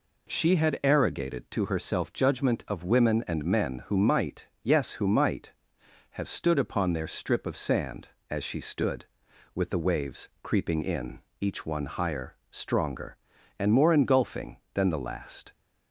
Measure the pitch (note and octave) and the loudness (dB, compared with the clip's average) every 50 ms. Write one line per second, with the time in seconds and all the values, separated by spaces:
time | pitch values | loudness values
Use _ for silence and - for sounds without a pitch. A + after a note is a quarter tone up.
0 | _ _ _ _ _ - - - - E3 F#3 D#3 D#3+ D#3 D3+ - - C#3 D3 D3 | _ _ _ _ _ -10 -6 0 2 4 4 4 4 2 0 0 2 4 4 4
1 | B2 F2 D2 D2 C#2 C2+ C2 B1 - _ - A2+ G2+ - G2 F2 - - G#2+ F#2 | 4 2 0 -2 -4 -4 -6 -8 -8 _ -2 -2 0 0 0 -4 -2 0 0 0
2 | E2 - _ - C3+ C3+ C3+ B2 C3+ B2+ A#2 - - - G#2 E2+ F2 F2 A2+ B2+ | 0 -2 _ 0 2 2 2 2 0 0 0 0 -2 -6 -6 -4 0 2 4 4
3 | A#2+ A2+ A2 A2+ - - E2+ D#2 D2 E2 G#2 A2 F2+ C2+ C2 C2 - - G#2 F#2+ | 6 4 4 2 0 0 -2 -2 0 2 2 2 0 -2 -4 -8 -4 -2 2 2
4 | G2+ A#2+ D3+ C3+ F#2 C#2+ - - - _ _ _ _ A2+ D3 D3+ B2 - - - | 4 4 2 0 -2 -4 -6 -12 -20 _ _ _ _ 2 2 2 2 -2 -6 -2
5 | G#2 G2 G#2 C3 D3 A2 C#2+ - - - _ _ _ _ _ _ _ - - - | 0 0 2 2 2 0 -2 -4 -10 -18 _ _ _ _ _ _ _ -20 -20 -20
6 | _ _ _ - E2+ - - - - E3+ E3+ C#3+ A#2 - - G#2+ F#2+ F2+ E2+ D#2+ | _ _ _ -8 -6 -6 -8 -2 2 2 2 2 0 0 0 0 2 2 2 0
7 | D#2+ D#2 - - - - A#2+ - - - - - - - - G2+ D2 C2 A#1 - | -2 -6 -8 -10 -2 -2 -2 0 0 -6 -8 -6 -2 0 0 0 0 -4 -8 -12
8 | - - _ _ _ _ D#2 D2+ - - - D#2+ - - - - - G2+ C#2+ B1+ | -14 -16 _ _ _ _ -6 -4 -4 -4 -6 -6 -6 -6 -4 -2 -2 -2 -2 -4
9 | - _ _ _ _ _ _ - - _ _ F#2+ F2+ - - F2 D#2+ F#2 F2 D#2 | -10 _ _ _ _ _ _ -20 -20 _ _ -2 -2 0 0 0 2 2 2 2
10 | C#2+ C#2 B1+ - - - _ _ - - A#2+ G2+ - - E2 D#2 - - F2 C#2 | -2 -4 -8 -12 -18 -18 _ _ -4 0 0 0 2 2 0 0 0 -2 -2 -4
11 | B1 B1 A#1 - _ _ _ _ G2 G2+ - - - D#2+ D2+ D2+ D2 C#2 - - | -4 -8 -10 -14 _ _ _ _ -4 -4 -4 -4 -6 -4 -4 -4 -4 -4 -4 -2
12 | F2 E2+ D2+ C2+ C2 - _ _ _ _ - - - - B2 G#2 D#2+ D2 B1+ - | -2 -2 -2 -4 -6 -10 _ _ _ _ -14 -14 -4 0 0 0 0 0 -2 -6
13 | A1+ G1+ - _ _ _ _ _ _ _ _ _ G2 G#2 G#2+ C3 D3 E3+ E3 D3+ | -10 -12 -14 _ _ _ _ _ _ _ _ _ 2 4 4 6 6 6 6 4
14 | B2+ - C3 C3 A#2+ - - A#1 A1 - - - _ _ _ G2 G2 F#2 D#2 D2 | 4 4 4 2 2 0 -4 -10 -8 -10 -12 -16 _ _ _ 0 2 2 0 0
15 | B1+ A#1 A#1 A1+ - - - - - - _ _ _ _ _ _ _ _ | -4 -6 -8 -8 -12 -14 -14 -14 -16 -18 _ _ _ _ _ _ _ _